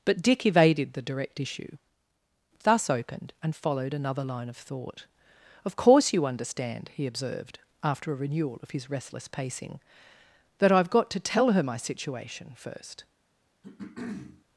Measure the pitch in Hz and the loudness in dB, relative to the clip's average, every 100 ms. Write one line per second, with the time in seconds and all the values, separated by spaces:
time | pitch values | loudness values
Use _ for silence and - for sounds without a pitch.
0 | - 196 220 254 220 175 160 151 131 - | 0 2 2 4 6 8 6 4 -4 -6
1 | 123 135 135 - 135 - - 147 _ _ | -8 -8 -8 -8 -8 -8 -14 -16 _ _
2 | _ _ _ _ _ _ 208 226 - 123 | _ _ _ _ _ _ 2 2 2 -2
3 | - - 131 _ 160 151 156 135 131 147 | -4 -12 -14 _ -6 -4 -4 -2 -4 -4
4 | 139 135 135 123 120 120 - 135 120 - | -4 -4 -4 -6 -10 -14 -12 -10 -10 -14
5 | - _ _ _ _ - 202 - - 277 | -20 _ _ _ _ -10 -8 4 8 8
6 | - 190 139 123 120 - 120 113 - - | 6 0 0 -4 -6 -6 -6 -8 -10 -6
7 | 135 117 127 - - - _ _ 156 135 | -6 -4 -6 -8 -10 -18 _ _ -2 -2
8 | - 135 143 156 147 117 - 139 127 139 | -4 -6 -4 -2 -2 -6 -8 -10 -6 -8
9 | - 120 - - 131 - - - _ _ | -8 -14 -10 -8 -6 -8 -12 -14 _ _
10 | - _ _ _ _ _ 196 190 175 233 | -20 _ _ _ _ _ 6 6 6 2
11 | - 196 - 220 254 190 139 117 - - | 2 -6 -2 2 4 4 2 -4 -8 -8
12 | - 123 117 - - 120 - - - - | -8 -8 -10 -14 -16 -14 -14 -14 -16 -20
13 | _ _ _ _ _ _ - - - - | _ _ _ _ _ _ -20 -16 -16 -12
14 | 240 190 - - _ | -10 -12 -14 -20 _